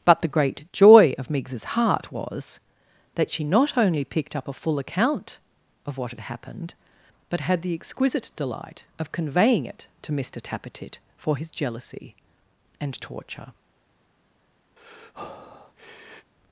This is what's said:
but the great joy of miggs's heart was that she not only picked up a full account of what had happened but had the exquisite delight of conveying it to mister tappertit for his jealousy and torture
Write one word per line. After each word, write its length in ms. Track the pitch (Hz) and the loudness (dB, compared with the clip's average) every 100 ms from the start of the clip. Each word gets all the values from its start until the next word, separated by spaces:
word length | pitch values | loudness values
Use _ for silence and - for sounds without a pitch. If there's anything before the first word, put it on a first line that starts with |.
but 180 | - 165 | 6 4
the 60 | 156 | 4
great 440 | 160 143 - - | 2 0 -2 -14
joy 400 | - 202 220 156 127 | 8 12 12 10 2
of 120 | 127 | -4
miggs's 460 | 147 127 123 - | -4 -4 -10 -6
heart 360 | 233 233 - - | -2 0 0 -2
was 480 | 123 - 101 - - _ _ _ _ _ | -8 -6 -8 -10 -14 _ _ _ _ _
that 140 | - 160 | -4 -4
she 140 | - | -2
not 340 | 147 190 294 254 | 2 2 2 2
only 280 | 202 156 | 2 2
picked 320 | 139 165 - 147 | -2 -4 -4 -6
up 100 | - | -6
a 60 | |
full 260 | 127 160 143 | -6 -2 -2
account 600 | 131 - 247 277 - - _ _ _ _ | -4 0 0 0 -8 -20 _ _ _ _
of 120 | - 131 | -12 -8
what 160 | 123 | -8
had 100 | 107 | -8
happened 540 | 101 127 - - 165 - _ _ _ _ _ | -10 -12 -10 -12 -12 -14 _ _ _ _ _
but 100 | 175 | -4
had 220 | 139 185 | 0 -2
the 120 | 180 | -2
exquisite 560 | 165 - - 262 262 - - | -6 -8 -2 0 0 -6 -6
delight 480 | 131 - - - - - | -6 -6 -10 -16 -20 -10
of 140 | - | -6
conveying 520 | - 156 147 233 214 | -4 -2 2 4 2
it 240 | 120 - - _ | -2 -10 -18 _
to 100 | - | -6
mister 280 | 147 131 - | -4 -4 -8
tappertit 580 | - - - - - - _ _ | -8 -10 -10 -12 -14 -14 _ _
for 200 | - 135 | -2 -2
his 140 | 160 | -4
jealousy 680 | - 135 117 - - - _ _ _ _ _ _ _ | -6 -6 -6 -12 -14 -16 _ _ _ _ _ _ _
and 200 | 143 - | -8 -8
torture 520 | - 123 - - - - _ _ _ _ _ _ _ _ _ _ _ _ - - - - - - - - - _ - - - - _ _ _ | -10 -12 -12 -16 -16 -20 _ _ _ _ _ _ _ _ _ _ _ _ -20 -20 -20 -16 -14 -14 -20 -20 -20 _ -20 -20 -20 -20 _ _ _